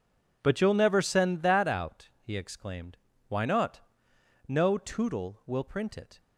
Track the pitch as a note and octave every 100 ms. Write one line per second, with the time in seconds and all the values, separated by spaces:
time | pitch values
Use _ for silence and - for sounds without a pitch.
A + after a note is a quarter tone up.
0 | _ _ _ _ C#3 C3+ F#3+ G#3 G#3+ G3
1 | - F#3+ F#3 F3+ F3+ F#3+ F#3 F#2+ E2 _
2 | - _ - G2+ F2+ - G#2 F2+ F2 -
3 | _ _ _ G2+ A#2 A3 F#3 - _ _
4 | _ _ _ _ - C#3 F#3 G3+ - -
5 | A3+ A#2+ F#2 G#2 - C3 C3 G3 G#3+ -
6 | - - _